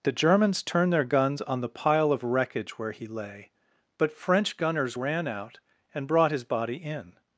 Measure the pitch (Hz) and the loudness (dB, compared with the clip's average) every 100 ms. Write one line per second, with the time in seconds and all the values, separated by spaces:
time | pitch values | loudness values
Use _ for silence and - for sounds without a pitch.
0 | - 123 156 196 214 190 - 175 180 170 | -2 2 4 6 4 0 -2 0 2 2
1 | 123 139 135 143 - 127 120 - 151 156 | 2 2 2 -2 -4 -4 -4 -2 2 2
2 | 151 135 120 127 127 120 104 - 110 104 | 2 0 0 0 0 -4 -8 -8 -8 -8
3 | 110 110 101 101 - _ _ _ _ _ | -10 -10 -10 -14 -20 _ _ _ _ _
4 | 156 - - 185 208 - 160 160 127 120 | -2 -2 2 2 2 -2 -2 0 -2 -2
5 | 135 160 156 104 107 - _ _ _ 147 | -4 -2 -4 -6 -10 -16 _ _ _ -10
6 | 135 165 160 147 120 120 113 139 156 151 | 0 4 4 0 -2 -2 -2 -6 -8 -10
7 | 90 _ _ | -12 _ _